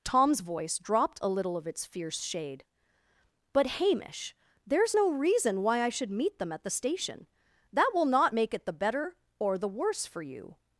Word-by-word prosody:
Tom's 270 Hz, +1 st, +5 dB
voice 165 Hz, -2 st, -3 dB
dropped 215 Hz, +5 st, +1 dB
a 200 Hz, -, 0 dB
little 190 Hz, -2 st, -1 dB
of 165 Hz, -1 st, -7 dB
its 165 Hz, -, -5 dB
fierce 165 Hz, -3 st, -6 dB
shade. 145 Hz, -7 st, -6 dB, 0.9 s
"But, 275 Hz, -1 st, +5 dB
Hamish, 360 Hz, +9 st, -1 dB, 0.3 s
there's 440 Hz, -1 st, +3 dB
no 410 Hz, -3 st, +5 dB
reason 295 Hz, -, +2 dB
why 230 Hz, +3 st, +3 dB
I 240 Hz, -, +2 dB
should 245 Hz, -1 st, -4 dB
meet 335 Hz, -, -2 dB
them 170 Hz, -, -5 dB
at 155 Hz, -, -9 dB
the 195 Hz, -, -5 dB
station. 300 Hz, -, -3 dB, 0.4 s
That -, -, +4 dB
will 340 Hz, -2 st, +3 dB
not 260 Hz, -4 st, +5 dB
make 225 Hz, -1 st, 0 dB
it -, -, -5 dB
the 185 Hz, -, -3 dB
better 275 Hz, -, -2 dB, 0.2 s
or 195 Hz, -2 st, 0 dB
the 210 Hz, +2 st, -2 dB
worse 350 Hz, -, -2 dB
for 170 Hz, -, -10 dB
you." 135 Hz, -3 st, -13 dB
225 Hz, 190 wpm, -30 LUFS, 180-300 Hz, 0.9 s, Tom's